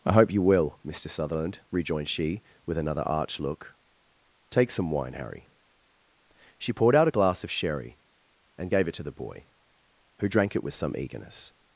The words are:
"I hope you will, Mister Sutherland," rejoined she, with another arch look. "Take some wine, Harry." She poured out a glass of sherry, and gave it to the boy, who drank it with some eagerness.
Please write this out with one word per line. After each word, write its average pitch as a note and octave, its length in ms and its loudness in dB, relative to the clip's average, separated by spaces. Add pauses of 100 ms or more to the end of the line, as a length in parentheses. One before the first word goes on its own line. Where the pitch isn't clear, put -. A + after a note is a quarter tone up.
"I - 100 2
hope A2 180 6
you G2+ 100 2
will, F2+ 420 4
Mister D#2+ 260 -8
Sutherland," D#2+ 500 -4 (100)
rejoined D#2 400 -2
she, E2+ 320 -2 (240)
with E2 120 -2
another D2+ 260 -2
arch D2+ 360 -2
look. D2 360 -6 (760)
"Take B2 220 2
some F2+ 180 0
wine, C2+ 240 -2
Harry." A1 340 -12 (1080)
She - 160 -4
poured A#2 220 6
out D#3+ 120 6
a D#3+ 100 2
glass F#2+ 280 2
of - 80 -8
sherry, C#2 460 -4 (600)
and F2+ 140 -6
gave G2 200 4
it E2 60 -6
to - 80 -10
the C#2+ 100 -8
boy, G1+ 320 -12 (760)
who G#2 80 0
drank G2+ 260 2
it - 80 0
with - 120 -8
some D2+ 220 -4
eagerness. - 560 -10 (220)